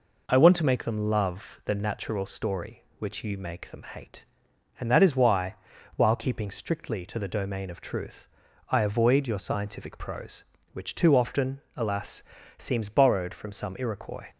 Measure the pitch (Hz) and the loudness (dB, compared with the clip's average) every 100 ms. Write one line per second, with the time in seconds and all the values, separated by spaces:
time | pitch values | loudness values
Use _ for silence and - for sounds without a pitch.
0 | _ _ - 131 165 175 147 127 - 107 | _ _ 0 6 8 6 2 0 -2 -2
1 | 104 107 95 90 - - - 101 107 - | 0 2 0 -4 -14 -10 -6 -2 -2 -4
2 | - 107 98 - 107 95 - - _ _ | -6 -4 -4 -4 -2 -4 -6 -14 _ _
3 | 104 - 107 98 92 87 - - - - | -8 -6 -6 -6 -6 -10 -12 -14 -12 -14
4 | - - _ _ _ _ _ _ 117 131 | -14 -20 _ _ _ _ _ _ 2 4
5 | 185 127 123 98 92 - _ - - - | 4 6 4 4 0 -8 _ -20 -16 2
6 | 110 117 131 - 101 - - 165 - 104 | 4 4 -2 -2 -6 -8 -4 -4 -2 -6
7 | 87 110 98 104 98 98 92 87 - 110 | -4 -6 -4 -2 -2 -4 -6 -8 -6 -6
8 | 85 - - _ _ _ _ 123 107 110 | -6 -12 -20 _ _ _ _ 2 2 4
9 | 117 139 131 101 - 107 104 - - - | 4 4 2 -4 -2 -2 -4 -8 -12 -10
10 | - 87 - - _ _ _ - - - | -8 -8 -8 -10 _ _ _ -8 -6 2
11 | 170 135 120 - 131 135 _ - 107 101 | 6 6 4 -2 -2 -6 _ -4 -2 -2
12 | - - - - - - - 120 104 - | -4 -8 -10 -20 -20 -8 -2 -2 0 4
13 | 135 98 90 - 104 - 98 98 123 101 | 4 4 -2 -8 -8 -6 -6 -6 -6 -6
14 | - - 82 | -8 -10 -12